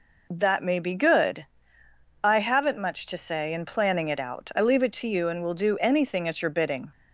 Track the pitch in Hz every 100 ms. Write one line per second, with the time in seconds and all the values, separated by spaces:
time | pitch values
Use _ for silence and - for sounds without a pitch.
0 | _ _ _ 175 196 190 180 180 175 185
1 | 302 262 92 120 151 _ _ _ - _
2 | _ _ 208 214 208 262 285 208 190 -
3 | - 175 - 160 151 165 165 - 202 180
4 | 160 143 127 - - - 220 262 247 -
5 | 233 190 170 170 170 175 208 208 220 294
6 | 262 185 170 160 165 151 156 135 127 _
7 | _